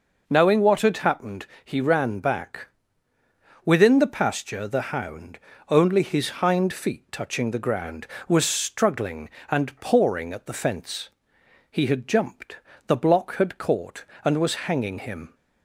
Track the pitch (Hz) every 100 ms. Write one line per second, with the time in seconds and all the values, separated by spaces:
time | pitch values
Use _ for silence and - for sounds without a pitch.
0 | _ _ _ 147 175 214 208 196 220 180
1 | 180 - 113 98 - - - 135 131 160
2 | 127 101 139 104 82 - - _ _ _
3 | _ _ _ _ _ _ - 165 214 269
4 | 285 - 123 - - 98 104 127 - 143
5 | 90 80 85 - - - - 151 180 196
6 | - 151 - - 180 180 185 - 170 -
7 | _ - 110 - 117 117 117 101 82 80
8 | - - - 170 - - - - 214 135
9 | 101 80 78 - - 147 135 - - 240
10 | 160 90 82 92 - - 139 90 - -
11 | - _ _ _ _ _ _ - 131 139
12 | 120 220 160 _ - - _ - - 139
13 | 160 175 - - 180 - - 113 87 -
14 | - - 151 147 160 - - 156 104 92
15 | - 87 80 _ _ _